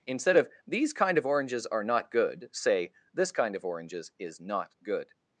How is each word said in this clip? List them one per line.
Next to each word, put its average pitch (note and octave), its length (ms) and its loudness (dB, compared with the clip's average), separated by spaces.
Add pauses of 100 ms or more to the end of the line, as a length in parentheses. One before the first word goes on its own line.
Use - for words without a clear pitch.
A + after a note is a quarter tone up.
Instead E3+ 280 2
of D3 140 8 (160)
"These C4 280 -2
kind F#3 260 2
of B2+ 60 -2
oranges C3+ 420 -2
are A2 160 -2
not A2+ 260 0
good," F#2+ 420 0
say F#2+ 400 0 (220)
"This F3+ 180 0
kind A2 240 -2
of F2+ 80 -6
oranges E2+ 540 -8
is E2+ 220 -10
not F2+ 420 -6
good." F#2 320 -6 (280)